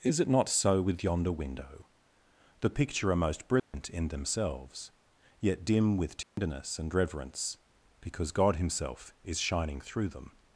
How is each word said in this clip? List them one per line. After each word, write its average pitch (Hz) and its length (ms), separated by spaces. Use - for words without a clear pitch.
Is 147 160
it 175 80
not 131 220
so 95 320
with 92 220
yonder 87 280
window? 67 560
The 110 80
picture 113 420
are 90 40
most 82 320
brilliant 127 420
in 82 180
themselves, 71 840
yet 92 240
dim 110 320
with 85 220
tenderness - 640
and 80 140
reverence, 78 640
because 82 300
God 98 240
himself 76 580
is 85 160
shining 78 400
through 104 300
them." 65 260